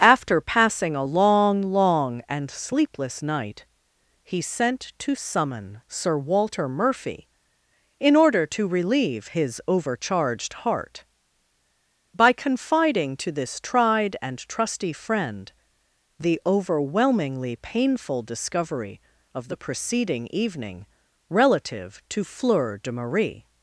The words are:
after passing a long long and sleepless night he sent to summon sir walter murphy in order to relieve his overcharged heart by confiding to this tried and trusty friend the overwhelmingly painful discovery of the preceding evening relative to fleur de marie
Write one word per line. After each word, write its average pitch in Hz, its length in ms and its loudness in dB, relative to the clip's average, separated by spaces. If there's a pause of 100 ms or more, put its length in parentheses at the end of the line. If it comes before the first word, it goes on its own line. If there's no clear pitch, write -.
after 208 400 6
passing 208 540 2
a 135 80 -2
long 202 600 4
long 175 680 2
and 143 200 -4
sleepless - 720 -4
night 143 440 -4 (580)
he 180 180 -4
sent - 580 -4
to - 140 -2
summon 117 760 -4
sir 165 280 -2
walter 170 520 0
murphy 160 580 -4 (720)
in 285 160 6
order 254 320 6
to 208 220 -2
relieve 175 600 0
his 143 380 -2
overcharged 151 880 -2 (100)
heart - 400 -4 (1120)
by 233 160 8
confiding 247 840 0
to - 160 -6
this 139 260 -4
tried 220 640 2
and 127 180 -6
trusty - 540 -4
friend 123 580 -4 (680)
the 165 280 0
overwhelmingly 160 1120 0
painful 233 680 -2
discovery 120 760 -6 (340)
of 127 140 -8
the 165 80 -6
preceding 147 680 -4
evening 135 580 -6 (440)
relative 160 800 0
to - 160 -4
fleur 147 540 0
de 117 160 -8
marie 120 560 -4 (140)